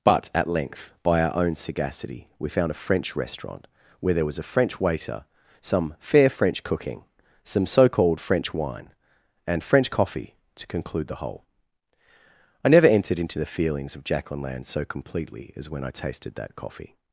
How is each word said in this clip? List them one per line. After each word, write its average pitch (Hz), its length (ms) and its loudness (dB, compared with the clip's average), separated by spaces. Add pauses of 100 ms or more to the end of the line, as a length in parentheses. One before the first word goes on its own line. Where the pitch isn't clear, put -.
But - 300 4
at - 160 0
length, 78 440 -4 (100)
by 85 180 4
our 80 140 0
own 87 200 2
sagacity, - 720 -6 (120)
we 76 100 -4
found 85 220 0
a - 100 -8
French - 340 -2
restaurant, 50 520 -8 (320)
where 92 160 0
there 80 100 2
was 76 140 -6
a 80 100 -10
French - 320 0
waiter, 82 440 -2 (360)
some 82 380 0
fair 139 300 6
French - 340 0
cooking, 60 400 -6 (400)
some 95 240 0
so 131 200 8
called 87 320 2
French - 340 0
wine, 64 360 -6 (560)
and 85 180 -2
French 135 280 4
coffee - 440 -2 (200)
to - 120 -8
conclude 82 400 -4
the 64 100 -8
whole. 58 260 -10 (1200)
I 135 60 6
never 160 180 10
entered 104 340 4
into 82 200 -2
the 76 60 0
feelings 73 500 -2
of 69 80 -16
Jack - 280 -2
on 71 100 -6
land 65 240 -8
so - 180 -4
completely - 720 -10
as 73 140 -10
when 73 140 -6
I 65 80 -6
tasted - 440 -8
that 50 200 -12
coffee. - 400 -14 (180)